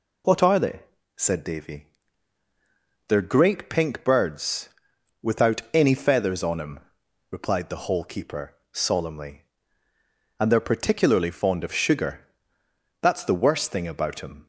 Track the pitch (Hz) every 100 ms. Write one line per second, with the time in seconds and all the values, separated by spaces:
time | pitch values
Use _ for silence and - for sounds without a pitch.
0 | _ _ - 185 180 196 104 - - _
1 | _ - - 90 87 80 - 73 _ _
2 | _ _ _ _ _ _ _ _ _ _
3 | - 101 95 131 180 208 - - 160 -
4 | - 131 90 73 - - - _ _ _
5 | _ _ 117 107 117 110 - 165 143 131
6 | - 131 98 92 87 82 73 71 _ _
7 | _ _ _ 92 - 95 85 80 - 92
8 | 82 - - 76 71 _ _ - - 92
9 | 82 76 73 71 _ _ _ _ _ _
10 | _ _ _ _ 107 113 - 117 - 214
11 | 160 104 85 - 98 87 82 - - 151
12 | 76 - _ _ _ _ _ _ _ _
13 | - - - 90 123 156 - 98 87 76
14 | 78 - 73 73